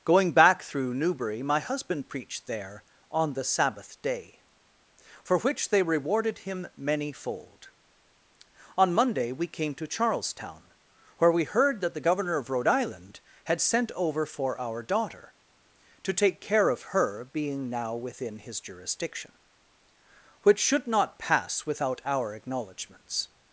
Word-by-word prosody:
Going 180 +1 +6
back 175 +3 +9
through 130 -3 -3
Newbury 130 -7 -2
my 145 +2 +2
husband 180 - -4
preached 135 -3 -8
there 105 0 -8 0.3
on 160 -2 +1
the 135 0 -4
Sabbath 130 - 0
day; - - -5 0.8
for 180 - +3
which 260 - 0
they 205 -3 +5
rewarded 185 +8 0
him 185 -2 -7
many 150 +1 -2
fold. - - -10 1.1
On 185 -2 +5
Monday 230 - +2
we 150 +7 -3
came 155 -4 -4
to 160 - -7
Charlestown, 225 +8 -2 0.6
where 170 0 +7
we 170 0 +2
heard 270 - +2
that 175 -1 -1
the 155 - -7
governor 175 +2 +1
of 135 -4 -4
Rhode 125 -2 0
Island 265 -1 0 0.3
had - - +1
sent 235 0 +3
over 155 -3 -1
for 135 -4 -4
our 120 -1 -5
daughter, 215 - -3 0.7
to 190 - 0
take 195 0 +3
care 210 0 +4
of - - -3
her, 120 - +1
being 140 0 -4
now 120 -1 -4
within 120 -2 -8
his 110 -1 -7
jurisdiction; 90 - -6 1.1
which 410 0 +8
should 285 0 +3
not 220 -3 +1
pass 160 -1 +1
without 135 -4 -2
our 130 -6 -2
acknowledgments. 120 -4 -6
155 Hz, 145 wpm, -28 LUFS, 130-190 Hz, 1.1 s, back